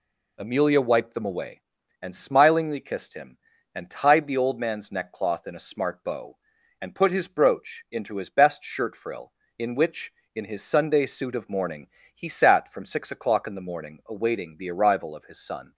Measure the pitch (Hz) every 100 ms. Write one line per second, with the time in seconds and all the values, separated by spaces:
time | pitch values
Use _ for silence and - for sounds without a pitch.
0 | _ _ _ _ 110 127 147 143 120 117
1 | 117 120 104 87 76 - _ _ _ _
2 | 92 90 - 135 151 165 160 143 - 101
3 | - - 65 64 _ _ _ 95 87 -
4 | 143 156 143 131 127 117 117 107 101 95
5 | 90 - 92 85 92 85 - - 92 87
6 | - 73 60 _ _ _ _ _ 95 -
7 | 190 185 - - 139 87 - - _ 117
8 | 104 101 90 - 147 - - - 117 -
9 | - 58 62 _ _ - 117 120 156 -
10 | - _ _ - 104 104 - 156 151 147
11 | 135 - 131 120 98 98 90 76 69 _
12 | _ _ 170 - 139 92 - 110 92 151
13 | - 131 131 107 - 98 90 85 76 78
14 | - 104 113 110 82 78 90 87 104 98
15 | 82 76 - 82 - 78 67